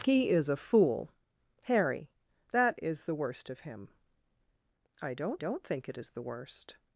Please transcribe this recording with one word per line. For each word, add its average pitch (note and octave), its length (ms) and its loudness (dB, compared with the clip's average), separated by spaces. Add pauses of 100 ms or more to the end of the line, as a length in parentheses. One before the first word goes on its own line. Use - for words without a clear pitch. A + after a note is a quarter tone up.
"He C4 240 4
is D#3 200 4
a C#3 80 2
fool, E3 540 4 (540)
Harry! D#3+ 440 2 (420)
That A#3+ 300 2
is D#3+ 220 -4
the D#3+ 120 -4
worst C#3 340 -6
of C3 120 -10
him." G#2 280 -12 (1120)
"I C3+ 120 -6
don't E3+ 300 -6
don't A#3+ 300 -6
think C3+ 240 -6
it B2 100 -8
is A#2 120 -12
the B2 120 -10
worst." B2 540 -12 (200)